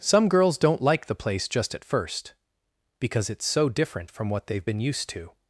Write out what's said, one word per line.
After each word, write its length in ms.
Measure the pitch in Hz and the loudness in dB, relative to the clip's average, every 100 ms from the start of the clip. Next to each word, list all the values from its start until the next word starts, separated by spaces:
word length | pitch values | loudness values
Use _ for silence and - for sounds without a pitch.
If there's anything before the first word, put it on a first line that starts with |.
Some 260 | - 208 214 | 4 4 6
girls 280 | 185 185 151 | 4 4 4
don't 240 | 156 165 | 2 4
like 240 | 135 160 | 2 0
the 80 | - | -2
place 340 | 104 113 98 - | -4 -2 -2 -2
just 280 | 123 107 | -2 -2
at 100 | - | -8
first, 480 | - 131 85 - - _ _ _ _ _ _ _ | -2 -2 -2 -8 -12 _ _ _ _ _ _ _
because 300 | 123 117 101 | -2 -2 -2
it's 160 | 107 | -6
so 240 | - 151 151 | -2 0 0
different 420 | 107 - - 87 | 0 -4 -4 -12
from 200 | - 107 | -8 -4
what 180 | 104 - | -4 -4
they've 180 | 104 | -4
been 160 | 92 107 | -2 -2
used 300 | 131 139 - | -2 -4 -8
to. 220 | 95 82 _ | -10 -14 _